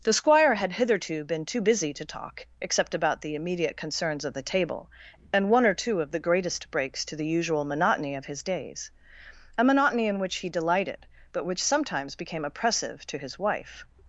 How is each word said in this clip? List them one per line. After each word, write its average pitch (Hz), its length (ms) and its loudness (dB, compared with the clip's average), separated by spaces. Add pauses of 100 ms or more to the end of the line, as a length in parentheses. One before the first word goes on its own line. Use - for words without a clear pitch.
The 220 100 2
Squire 302 420 6
had 196 160 -2
hitherto 180 540 0
been 160 200 -4
too 240 160 -4
busy 190 320 2
to 151 120 -10
talk, - 420 -12 (120)
except - 360 0
about 160 260 0
the 151 140 -6
immediate 170 420 -4
concerns 151 480 -4
of 131 80 -4
the 135 80 -6
table, - 480 -2 (420)
and 196 160 2
one 240 160 6
or 202 120 4
two 214 260 -2
of 139 80 -2
the 165 100 -4
greatest 175 520 0
breaks 135 340 -2
to - 100 -8
the 151 120 -4
usual 160 380 0
monotony 147 500 0
of 135 100 -10
his 143 160 -10
days; 139 480 -6 (680)
a 233 40 6
monotony 262 440 4
in 202 100 0
which 190 200 -4
he 185 120 -6
delighted, 170 560 0 (280)
but 175 120 -4
which 180 180 -2
sometimes 165 520 0
became 165 300 -6
oppressive 143 600 -2
to 147 140 -8
his 135 200 -10
wife. - 460 -4 (240)